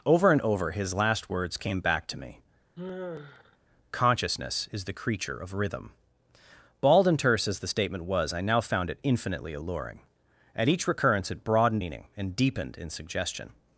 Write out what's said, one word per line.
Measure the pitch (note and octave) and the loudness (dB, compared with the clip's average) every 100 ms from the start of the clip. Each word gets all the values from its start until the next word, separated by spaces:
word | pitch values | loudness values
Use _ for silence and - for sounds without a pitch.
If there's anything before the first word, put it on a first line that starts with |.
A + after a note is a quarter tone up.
Over | - E3 F#3+ | 6 6 8
and | D3 | 6
over, | A2+ G2+ E2 | 4 2 0
his | F2+ F#2+ | 0 -2
last | F#2 G#2+ A2 - | 2 2 2 -2
words | F#2 F2 - | -2 -2 -4
came | G#2 F#2 | -4 0
back | F2 E2 - | 0 0 -2
to | C#2+ | -10
me: | B1+ - _ _ _ - F#3 F#3 F3+ D#3 C#3+ - _ _ _ _ _ | -12 -14 _ _ _ -12 -10 -8 -8 -10 -14 -20 _ _ _ _ _
"Consciousness | - B2 A#2+ F2 - C2 - - | 0 2 2 -2 -4 -6 -6 -6
is | G#2+ F2 | -8 -8
the | |
creature | - - G#2+ - B1+ | -6 -4 -4 -6 -8
of | F2+ | -8
Rhythm." | G2 G2+ C#2 G1+ _ _ _ _ _ - - _ _ | -4 -4 -4 -12 _ _ _ _ _ -20 -20 _ _
Bald | C3+ E3+ F#3 | 6 6 6
and | D#3 | 4
terse | C3 A2 - | 4 2 0
as | F#2+ | -4
the | - | -4
statement | - F#2+ F2+ E2+ | -2 -2 -4 -2
was, | G2 D2+ | 0 0
I | E2+ | -2
now | G2 A#2 | 0 0
found | - G2+ F2 | 0 -2 -2
it | - | -4
infinitely | C#3+ A#2+ - E2 D2+ | 0 0 0 -6 -6
alluring. | D2 E2 E2+ A#1 G#1+ _ _ _ _ _ - | -8 -6 -6 -8 -12 _ _ _ _ _ -2
At | A#2 | 0
each | F3 - | 2 0
recurrence | - C3+ G#2 - | 2 2 2 0
it | E2+ | -6
broadened | - A2 A#2 A2 | 2 4 4 2
meaning | F2 B1+ - - | -2 -8 -14 -8
and | G2 F#2 | -6 2
deepened | C3 A2+ C2+ - | 0 0 -8 -8
in | E2 | -10
suggestion. | - E2 F2+ F2+ - G#1+ - _ | -10 -6 -4 -4 -6 -14 -18 _